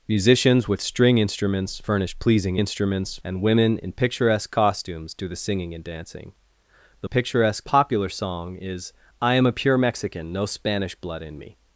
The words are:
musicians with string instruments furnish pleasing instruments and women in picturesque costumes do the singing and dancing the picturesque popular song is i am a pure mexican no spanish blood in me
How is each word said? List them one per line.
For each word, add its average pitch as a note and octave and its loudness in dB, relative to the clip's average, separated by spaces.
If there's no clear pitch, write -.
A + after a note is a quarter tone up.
musicians A#2+ 4
with G2+ 0
string B2 4
instruments G2 0
furnish G2 -2
pleasing G2 2
instruments G2 -2
and F#2 -6
women A2+ 4
in F#2 -8
picturesque A#2 0
costumes F#2 -2
do F#2+ -8
the E2+ -8
singing F2+ -4
and E2 -12
dancing E2 -12
the G2+ -8
picturesque A2+ 0
popular A#2+ 2
song F2+ -6
is F2+ -10
i A#2+ 2
am B2+ 6
a A#2+ 4
pure C3 2
mexican G2 -2
no G2 -2
spanish G2+ -4
blood D#2+ -10
in D2+ -12
me - -18